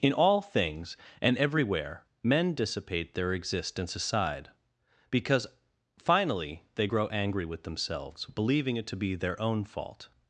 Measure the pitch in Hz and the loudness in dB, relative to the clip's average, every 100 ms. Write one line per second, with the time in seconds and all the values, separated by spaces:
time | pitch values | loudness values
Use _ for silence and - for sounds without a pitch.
0 | 139 - 180 202 196 113 85 78 85 - | 4 6 6 6 2 2 2 -2 -10 -14
1 | - - 123 123 143 156 113 87 71 82 | -20 0 2 2 2 2 2 0 -2 -12
2 | _ _ 117 147 180 147 107 - - 87 | _ _ 2 2 2 0 -2 -2 -4 -4
3 | 82 - 90 92 87 92 - - 90 - | -4 -2 -2 -2 -2 -4 -4 -6 -6 -6
4 | - 110 82 71 71 _ _ _ _ _ | -2 0 -2 -4 -12 _ _ _ _ _
5 | _ 127 - 135 - _ _ _ _ _ | _ -2 2 0 0 _ _ _ _ _
6 | - 180 185 98 73 82 _ - 104 107 | 2 2 2 -2 -4 -8 _ -2 0 2
7 | 104 107 101 98 82 82 - 80 - 80 | 0 0 0 -2 -4 -6 -8 -6 -6 -6
8 | 69 - - - 110 147 131 117 110 95 | -8 -12 -10 -2 2 2 0 -4 -4 -4
9 | 98 92 92 - 113 110 101 - - - | -2 -2 -2 0 0 0 -2 -6 -10 -12
10 | - _ | -20 _